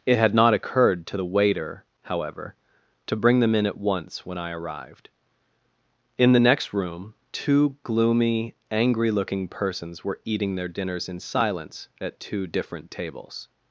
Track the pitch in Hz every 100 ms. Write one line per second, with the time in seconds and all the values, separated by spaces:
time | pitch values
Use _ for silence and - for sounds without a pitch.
0 | - 117 110 110 117 104 - 131 120 90
1 | 80 98 90 98 104 90 78 85 _ _
2 | - 90 78 80 80 - _ _ _ _
3 | - 110 120 123 113 110 104 - 101 92
4 | - - - 90 85 85 82 73 67 82
5 | - _ _ _ _ _ _ _ _ _
6 | _ - 127 123 120 139 - 101 90 85
7 | 104 _ _ - - 143 147 135 - 113
8 | 113 117 117 113 90 _ _ 107 123 113
9 | 113 104 95 98 92 - 98 90 85 82
10 | 98 - 113 107 101 92 90 87 92 90
11 | - 90 - - 113 90 80 - - _
12 | 92 _ - 104 92 92 - 82 78 -
13 | 85 65 50 - - _ _